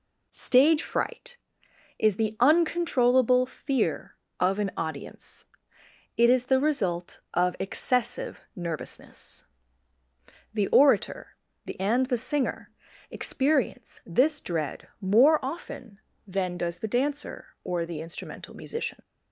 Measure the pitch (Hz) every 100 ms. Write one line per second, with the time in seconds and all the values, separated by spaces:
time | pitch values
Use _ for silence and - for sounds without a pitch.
0 | _ _ _ - - 247 294 320 - -
1 | - - - - _ _ _ _ _ _
2 | 214 202 214 220 262 339 330 349 330 -
3 | 240 254 247 254 254 - - 269 175 143
4 | - _ _ _ 180 196 202 - 160 151
5 | - - - - - _ _ _ - _
6 | _ - 240 254 - 262 294 294 185 175
7 | - - _ - 180 175 190 - - 247
8 | - - - 196 _ - 170 156 - -
9 | - - - - - _ _ _ _ _
10 | _ _ - - _ 214 196 254 285 202
11 | - - - _ _ _ - - 196 247
12 | 254 233 - 294 220 - - _ _ -
13 | _ - - - 269 311 202 - - -
14 | - 170 302 - - 170 147 76 - _
15 | 190 208 285 311 262 339 - 120 - 202
16 | _ _ - 190 180 175 175 170 214 240
17 | 285 277 - - - _ - 175 170 156
18 | 165 - 165 180 - - 151 - - -
19 | _ _ _